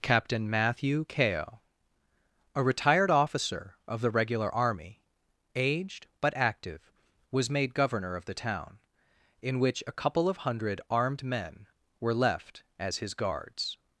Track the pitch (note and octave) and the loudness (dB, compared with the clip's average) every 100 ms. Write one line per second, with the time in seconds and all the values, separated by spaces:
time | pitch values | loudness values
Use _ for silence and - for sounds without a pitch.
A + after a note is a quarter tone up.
0 | - A#2 - A2+ G#2+ A2 A2+ B2+ C#3 D3+ | 6 4 4 -4 0 2 2 0 -2 -2
1 | D#3 - A#2+ E2 D2+ - _ _ _ _ | -2 0 2 0 -6 -12 _ _ _ _
2 | _ _ _ _ _ C#3 B2+ B2+ D3 E3+ | _ _ _ _ _ 0 2 4 4 6
3 | G3 D3 D3 C3+ - - F#2+ _ - A2+ | 6 4 4 0 -4 -6 -10 _ -8 -2
4 | A#2 A2 A2+ A#2 G#2 A#2 A#2+ G2 E2 A2+ | 2 2 0 0 -2 0 0 -2 -10 -18
5 | _ _ _ _ _ B2+ C3 D#3 F#3+ - | _ _ _ _ _ -2 0 0 -6 -12
6 | - _ A#2+ C3 A#2+ - F#2 D#2 _ _ | -20 _ -2 2 0 0 -10 -12 _ _
7 | _ _ _ C3 B2 C#3+ C3+ C3+ C#3 A2 | _ _ _ -2 0 0 0 2 0 0
8 | F#2 F2+ - F#2+ A#2 F#2+ - G2 _ _ | -4 -6 -6 -6 -4 -6 -8 -18 _ _
9 | _ _ _ _ C3 B2+ B2+ - - - | _ _ _ _ -4 2 0 0 -10 -4
10 | D3+ E3 F3 F#3 C3 A2+ G#2+ G2 - A#2 | -2 2 0 0 -4 -2 -4 -6 -2 0
11 | B2+ C#3 C3 A#2+ E2+ G2+ G#2+ _ _ _ | 0 -4 -6 -6 -8 -14 -20 _ _ _
12 | A#2 A#2 B2 F2 - - _ - F#2+ F2+ | -2 2 2 2 -8 -20 _ -8 -6 -4
13 | G#2 - G#2 D2+ - - - - _ _ | -8 -4 -4 -4 -8 -8 -8 -8 _ _